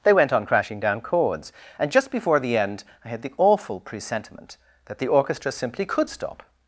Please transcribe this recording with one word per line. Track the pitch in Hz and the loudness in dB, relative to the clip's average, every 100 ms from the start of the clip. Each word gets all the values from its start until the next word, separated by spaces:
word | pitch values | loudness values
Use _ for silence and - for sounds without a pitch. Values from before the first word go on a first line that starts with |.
They | 208 | 6
went | 196 139 | 6 4
on | 123 | 2
crashing | 107 110 101 107 | 2 0 0 -2
down | 107 104 | -2 -2
chords, | - 175 127 80 - - - - | -2 0 0 -2 -10 -20 -20 -6
and | 147 | 0
just | 254 262 | 0 0
before | - 180 151 | -4 2 2
the | 127 113 | 2 0
end | 101 101 - _ | 0 -4 -14 _
I | 113 | -12
had | 113 | -10
the | 135 - | -10 2
awful | 190 202 - 95 | 4 4 -2 -10
presentiment | - 107 - 110 - - - - _ _ - | -10 -12 -6 -8 -8 -20 -20 -20 _ _ -16
that | - | -6
the | 135 | 2
orchestra | 147 139 147 139 | 2 2 -4 -6
simply | - 120 - | -6 -8 -6
could | 196 - 311 | -4 -2 -2
stop. | - - - - _ | -4 -10 -10 -20 _